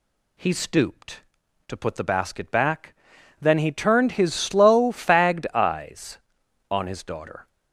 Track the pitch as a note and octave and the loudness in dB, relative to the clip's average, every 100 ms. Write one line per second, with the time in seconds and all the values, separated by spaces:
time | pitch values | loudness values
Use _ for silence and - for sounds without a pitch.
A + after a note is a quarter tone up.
0 | _ _ _ _ F3 F3 - E3 A2+ _ | _ _ _ _ -4 -4 0 0 0 _
1 | - - _ _ _ _ - A#2 A#2 - | -20 -20 _ _ _ _ -16 -8 -6 -4
2 | F#2 F#2 F#2 - F2+ A2+ C#3 D#3 - _ | -2 -2 -4 -10 -4 0 0 -4 -12 _
3 | _ - _ _ D3+ D#3 D#3 C#3+ G3+ A3+ | _ -20 _ _ 0 2 0 -2 0 2
4 | B3+ - F3 - - G3 G#3 A3+ B3 G#3 | 2 0 -2 -2 -4 6 6 6 2 -4
5 | - E3+ F3 E3+ - A#2+ F#2 D#2 D2 - | 2 4 4 0 -4 0 0 -2 -12 -18
6 | - - _ _ _ _ _ G2 F#2 F#2 | -20 -20 _ _ _ _ _ -4 -4 -10
7 | - D#2+ D2+ - _ _ _ | -12 -14 -14 -20 _ _ _